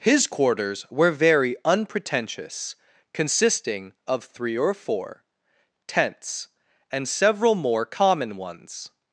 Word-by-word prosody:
His 260 Hz, +5 st, +6 dB
quarters 105 Hz, -8 st, -1 dB
were 165 Hz, +8 st, +4 dB
very 150 Hz, -5 st, +4 dB
unpretentious, 185 Hz, -, -2 dB, 0.4 s
consisting 150 Hz, -, +1 dB
of 130 Hz, -2 st, -2 dB
three 120 Hz, -1 st, -6 dB
or 195 Hz, -, +1 dB
four" 200 Hz, -, -7 dB, 0.6 s
tents" -, -, -2 dB, 0.5 s
and 135 Hz, -1 st, -3 dB
several 215 Hz, -, +3 dB
more 115 Hz, -8 st, 0 dB
common 150 Hz, -, +1 dB
ones. 90 Hz, -2 st, -12 dB
140 Hz, 105 wpm, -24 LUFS, -, 0.6 s, His